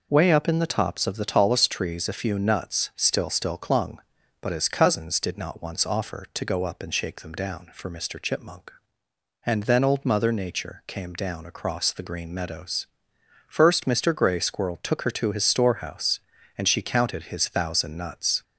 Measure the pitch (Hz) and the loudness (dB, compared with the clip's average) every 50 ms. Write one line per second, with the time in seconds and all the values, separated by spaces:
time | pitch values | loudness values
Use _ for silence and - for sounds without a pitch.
0 | _ _ 143 147 175 185 160 147 - - 160 165 165 - - - 92 90 - - | _ _ 6 6 8 8 6 6 4 2 2 2 0 0 2 2 2 2 0 -2
1 | - - 98 110 104 - - 113 101 104 123 120 - - - - 92 85 85 85 | -4 -4 -2 -2 -4 2 4 6 6 6 4 2 2 0 0 -2 -2 -2 -2 -2
2 | - - 95 - - 113 101 101 101 104 110 87 - - - - - - _ - | -4 -4 -4 -2 -2 0 0 2 2 2 2 2 0 -4 -4 -4 -4 -4 _ -2
3 | - - - 104 87 80 - - - 90 85 - - - 139 123 92 82 - - | 0 0 2 2 0 0 -2 -2 -2 -2 -4 -4 0 2 2 2 2 -2 -8 -14
4 | _ _ _ _ _ _ _ _ - 95 87 78 - - - - 160 180 - - | _ _ _ _ _ _ _ _ -6 -4 -2 -2 -2 -4 4 4 4 4 4 -2
5 | 82 78 - - - 92 90 101 95 80 - - 85 82 85 - - - 101 110 | -4 -4 -4 -2 -2 -2 -4 -4 -8 -8 -8 -8 -8 -8 -4 -2 -2 0 0 -2
6 | 107 - - - 95 _ _ - - - 98 90 92 87 80 _ - 85 - - | -2 -4 -8 -10 -12 _ _ -6 -2 0 0 0 0 -2 -4 _ -8 -4 -4 -2
7 | - 82 - - - 80 82 - 95 98 90 82 82 - - - - 92 85 85 | -4 -4 -8 -10 -14 -10 -6 -6 -6 -6 -6 -10 -14 -18 -18 -10 -8 -8 -6 -6
8 | - - - - - - - - 120 104 87 87 _ - - - _ _ _ _ | -8 -8 -8 -8 -4 -4 -4 -4 -6 -14 -16 -16 _ -20 -20 -20 _ _ _ _
9 | _ _ _ _ _ _ _ _ _ 123 113 107 104 117 120 123 135 135 139 135 | _ _ _ _ _ _ _ _ _ -2 0 0 2 2 4 4 4 2 2 0
10 | - 131 110 104 117 117 117 104 95 90 - - - - - - _ - - 101 | 2 2 2 4 4 2 0 0 -4 -4 -6 -6 -8 -8 -14 -16 _ -10 -8 -8
11 | 92 87 87 - 101 92 85 82 82 85 - - - 90 82 85 - - - - | -8 -8 -6 -4 -4 -4 -4 -6 -10 -14 -14 -6 -4 -4 -4 -2 -4 -4 -4 -4
12 | 90 - 87 85 85 82 87 92 90 85 82 80 87 - - - - _ _ _ | -8 -6 -6 -6 -6 -6 -4 -4 -4 -6 -6 -10 -8 -6 -6 -6 -6 _ _ _
13 | _ _ _ _ _ _ _ _ _ _ - - 156 170 175 - - - 123 - | _ _ _ _ _ _ _ _ _ _ 4 6 6 6 6 4 2 2 0 2
14 | - 165 156 - 117 95 90 87 - - - - 98 90 87 - - - 160 - | 2 0 2 4 4 4 4 2 -2 -4 -2 -2 -2 -2 -2 -6 -2 -2 -2 0
15 | - 123 - - - 107 101 107 - - - - 123 123 110 - - 76 80 - | 0 -2 -2 0 -2 0 0 2 0 2 4 4 4 4 4 2 -4 -10 -8 -4
16 | - - - - _ _ _ _ - _ _ - 101 - - 107 - - - - | -2 -2 -2 -2 _ _ _ _ -20 _ _ -2 0 0 0 0 -2 0 2 2
17 | 78 78 - 82 - - - 87 - - - 90 85 80 82 - - 78 78 85 | 2 2 -2 -8 -8 -8 -4 -4 -4 -2 0 -2 -2 0 -2 -2 -2 -2 -6 -6
18 | 87 82 - _ - - - - _ _ _ | -8 -8 -8 _ -4 -4 -4 -4 _ _ _